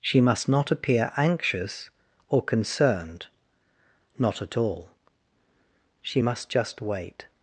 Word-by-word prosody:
She 135 - +4
must 125 -1 +3
not 140 +3 +2
appear 130 -7 +2
anxious 160 +4 0 0.4
or - - +4
concerned 105 - 0 0.9
not - - 0
at - - -7
all; 115 -3 -2 1.1
she 130 - 0
must 120 -1 -1
just 120 -4 -1
wait. 100 -4 -7
120 Hz, 115 wpm, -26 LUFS, 105-140 Hz, 1.1 s, She